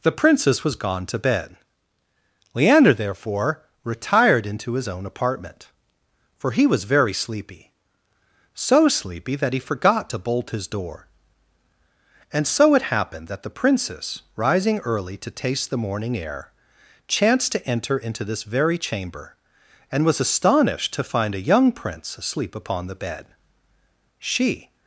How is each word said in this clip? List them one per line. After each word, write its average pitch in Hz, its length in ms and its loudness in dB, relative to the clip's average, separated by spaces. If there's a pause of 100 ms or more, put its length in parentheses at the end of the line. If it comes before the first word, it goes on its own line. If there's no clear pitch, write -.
The 160 80 2
princess 285 520 4
was 143 120 -2
gone 92 320 -4
to 113 120 -4
bed. 101 360 -2 (1000)
Leander, 202 380 6
therefore, 104 680 -4 (220)
retired 131 640 2
into 107 260 -6
his 127 140 -4
own 95 180 -8
apartment, 101 640 -6 (680)
for 131 140 -4
he 220 140 4
was 139 200 2
very 117 280 2
sleepy 101 540 -10 (840)
so 294 360 4
sleepy 90 480 -4
that 131 160 -2
he 131 60 -2
forgot 185 520 0
to 110 80 -6
bolt 120 320 -4
his 104 160 -6
door; 92 420 -8 (1200)
and 151 160 0
so 294 260 6
it - 200 2
happened 85 340 -4
that 98 140 -8
the - 140 -12
princess, - 680 -2 (140)
rising 185 440 2
early 101 380 -4
to - 120 -10
taste - 400 -6
the 123 140 -2
morning 107 320 -4
air, 76 360 -8 (560)
chanced 240 440 2
to - 160 -4
enter 123 300 -2
into 113 260 -6
this 107 200 -6
very 151 340 0
chamber, 90 580 -8 (540)
and 147 160 0
was 160 140 2
astonished 185 720 2
to 135 100 -4
find 107 300 0
a 95 120 -6
young 233 260 6
prince - 460 -10
asleep - 380 -6
upon 90 300 -6
the 95 100 -10
bed. 82 300 -10 (960)
She - 500 -4 (160)